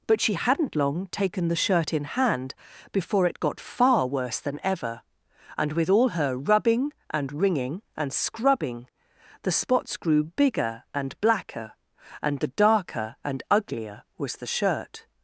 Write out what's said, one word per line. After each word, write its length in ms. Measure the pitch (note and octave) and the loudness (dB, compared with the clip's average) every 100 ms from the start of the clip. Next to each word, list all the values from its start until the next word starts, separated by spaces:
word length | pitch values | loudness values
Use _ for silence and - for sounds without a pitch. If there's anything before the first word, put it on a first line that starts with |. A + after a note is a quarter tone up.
| - | 2
But 140 | A3 | 0
she 120 | - | 2
hadn't 440 | F#3 - F4 D4+ D3+ | 0 0 2 0 2
long 320 | C#3 D#3 F#3+ | 0 0 -6
taken 400 | - G3 F#3 E3+ | -2 -2 0 0
the 80 | E3 | 0
shirt 380 | - F3+ D#3 | 2 2 2
in 100 | D3+ | -2
hand 500 | C#3+ - B3+ C3 C3 - - - - | -2 0 0 0 -6 -12 -20 -20 -6
before 340 | G3+ - G3+ F3 | -4 0 2 2
it 140 | - | 0
got 200 | D#3+ - | -4 -4
far 480 | - - B3+ A3+ B2+ | -14 2 4 4 2
worse 320 | C3+ B2 - | 0 -2 -4
than 200 | D3 C#3+ | -6 -4
ever, 380 | F#3+ F#3+ A#2+ A#2 _ _ _ _ - - | -2 -2 -4 -8 _ _ _ _ -14 -4
and 160 | D3+ | -2
with 160 | D3+ D#3+ | 0 4
all 200 | G3+ B3 | 4 4
her 280 | F3 C#3+ B2+ | 2 -2 0
rubbing, 560 | D3+ G#3+ A#3 A#3 C#4+ _ _ | 2 2 4 2 0 _ _
and 220 | D#3 C#3 | -4 -4
wringing, 500 | D3 G3 D#3+ B2+ F3+ _ - | 0 0 2 -2 -6 _ -6
and 180 | C#3+ | -4
scrubbing, 760 | - - - B3+ C4+ C3+ A#2+ B2 _ _ _ - - | -4 -6 0 2 2 -2 -6 -14 _ _ _ -20 -6
the 80 | - | -4
spots 460 | - - B3+ - - | -4 0 0 0 -6
grew 260 | E3+ D3+ | 2 2
bigger 600 | D#3 - C#4+ E3+ A#2 A2+ _ | 2 2 2 2 -4 -6 _
and 260 | C#3+ C3+ - | -6 -6 0
blacker, 520 | A3 G#3 - - A2 - _ _ - - | 0 0 -2 -10 -10 -14 _ _ -20 -4
and 180 | C#3+ C#3 | -2 0
the 80 | C#3 | -2
darker 680 | - G#3 A3 F3 B2 A2 - | 4 4 4 0 -6 -6 -6
and 200 | C#3 C3 - | -6 -6 0
uglier 540 | G#3 G3+ B2 G#2+ G#2 _ - | 0 0 -6 -6 -10 _ -8
was 200 | C#3 - | -6 -6
the 80 | B2 | -8
shirt. 600 | - G3 C3 - - _ _ | -2 0 0 -6 -16 _ _